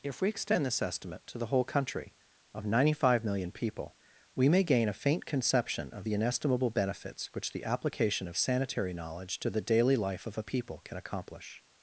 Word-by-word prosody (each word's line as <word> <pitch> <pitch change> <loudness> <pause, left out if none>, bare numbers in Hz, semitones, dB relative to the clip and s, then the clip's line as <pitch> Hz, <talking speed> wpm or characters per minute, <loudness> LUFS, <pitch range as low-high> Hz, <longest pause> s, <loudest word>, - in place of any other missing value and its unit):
If 140 -2 -6
we 190 - +3
extend 205 -6 +1
this 125 -3 +1
estimate - - -5
to - - -9
the 120 -1 -3
whole 130 +1 +3
country, 135 +1 -3 0.4
of 110 0 -8
ninety 125 +9 +4
five 125 -6 +4
million 100 -4 -2
people, 115 +1 -6 0.4
we 130 +2 +5
may 185 +5 +6
gain 125 - +4
a - - -3
faint 140 - 0
conception 130 -3 +1
of 100 - -11
the 110 - -3
inestimable 125 +3 +1
benefits 100 -2 -3
which - - -4
the - - -7
application 100 -4 0
of 85 - -9
sanitary 125 -8 +1
knowledge 85 +2 -6
to - - -1
the 110 +2 -1
daily 120 +5 +4
life 95 -4 -3
of 110 -1 -6
a - - -2
people 120 +3 -4
can - - -10
accomplish. - - -9
115 Hz, 200 wpm, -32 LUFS, 105-130 Hz, 0.4 s, may